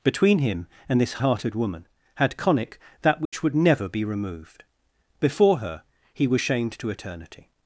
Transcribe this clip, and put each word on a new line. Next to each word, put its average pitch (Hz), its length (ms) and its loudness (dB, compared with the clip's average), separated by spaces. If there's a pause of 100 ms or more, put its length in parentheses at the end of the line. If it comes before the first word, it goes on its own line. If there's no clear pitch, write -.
Between 190 360 4
him 98 260 -2 (240)
and 123 100 2
this 123 220 0
hearted 123 380 -2
woman 104 300 -4 (300)
had 135 220 0
conic 131 420 0 (220)
that 156 180 2
which - 240 -6
would 147 120 0
never 151 340 2
be 107 160 -4
removed; 98 580 -8 (560)
before 180 400 4
her 82 240 -8 (300)
he 147 120 0
was 127 140 2
shamed 117 400 -2
to 113 120 -6
eternity. 87 600 -12 (160)